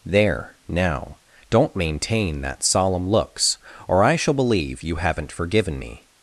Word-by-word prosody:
There, 100 +5 +1
now, 85 -5 -2 0.3
don't - - +3
maintain 80 0 -2
that 70 -1 -7
solemn 95 -1 +2
looks, 110 - +2 0.3
or 90 +2 +4
I 160 - +5
shall 160 -1 +1
believe 100 - -1
you 80 +1 -5
haven't - - -3
forgiven 85 -4 -1
me." 65 -1 -14
90 Hz, 145 wpm, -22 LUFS, 75-105 Hz, 0.3 s, I